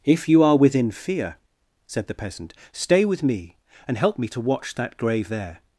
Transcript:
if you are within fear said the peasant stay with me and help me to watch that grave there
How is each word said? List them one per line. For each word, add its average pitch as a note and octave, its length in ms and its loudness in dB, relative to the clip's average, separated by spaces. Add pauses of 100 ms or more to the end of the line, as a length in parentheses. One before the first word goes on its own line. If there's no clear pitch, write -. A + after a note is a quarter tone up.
if D#3+ 240 2
you D#3+ 160 6
are D3+ 140 6
within C3+ 340 4
fear A#2 460 -8 (480)
said - 220 -8
the - 60 -10
peasant F2 400 -12 (180)
stay F#3 320 2
with G3 180 -2
me G2+ 340 -4 (300)
and B2 120 -4
help G3+ 200 0
me A#2 100 -4
to - 120 -8
watch B2+ 360 -4
that - 200 -8
grave A2+ 320 -2
there G2+ 320 -10 (180)